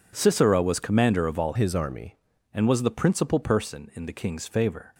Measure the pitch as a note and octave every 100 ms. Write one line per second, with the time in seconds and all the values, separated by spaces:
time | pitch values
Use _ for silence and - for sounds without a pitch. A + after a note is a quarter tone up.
0 | _ - G#3 - A#2+ F#2 F2+ F2 - G#2+
1 | A#2+ F#2+ E2 D#2+ D#2+ A2+ G2+ F2 D2 A#1+
2 | A1+ _ _ _ _ G#2 A2 B2 A#2+ -
3 | E3 - - D#3+ - G#2+ - D2 D2 -
4 | E2 - G2 D#2 - A2 A2+ - -